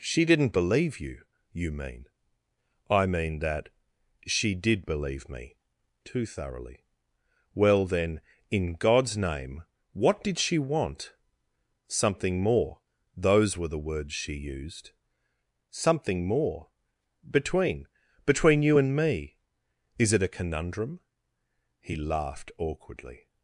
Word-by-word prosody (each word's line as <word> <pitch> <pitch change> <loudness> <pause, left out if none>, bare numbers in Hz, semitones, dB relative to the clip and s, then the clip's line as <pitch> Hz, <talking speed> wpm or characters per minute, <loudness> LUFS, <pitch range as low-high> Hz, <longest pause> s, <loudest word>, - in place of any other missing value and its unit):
She 165 -1 +3
didn't 150 - +5
believe 140 - +2
you, 65 -4 -12 0.3
you 85 -2 -5
mean?' 65 -4 -11 0.8
I 100 -2 +5
mean 80 -4 -2
that 75 -1 -3 0.6
she 105 -3 +1
did 95 -1 +1
believe 70 -3 -5
me: - - -14 0.5
too 125 -2 -4
thoroughly/ 65 - -12 0.7
Well, 100 0 +5
then, 85 -3 -2 0.3
in 90 -5 -1
God's 115 +4 +4
name, 75 -5 -5 0.3
what 205 +1 +2
did 195 -5 -2
she 170 - +3
want 150 +1 -3 0.7
?Something 95 -3 0
more, 110 +5 +1 0.4
those 100 +1 +4
were 85 -2 -5
the 75 0 -7
words 75 -1 -6
she 75 - -5
used/ 70 +2 -11 0.8
Something 100 - 0
more? - - -1 0.6
Between, 145 - +1 0.4
between 150 +1 +6
you 150 -1 +6
and 135 0 +4
me? 150 - -1 0.6
Is 115 -2 +4
it 105 -3 +4
a 90 - -2
conundrum?' 90 - -5 0.8
He 85 - -8
laughed 75 0 -5
awkwardly. 75 -6 -10
90 Hz, 120 wpm, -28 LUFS, 75-125 Hz, 0.8 s, between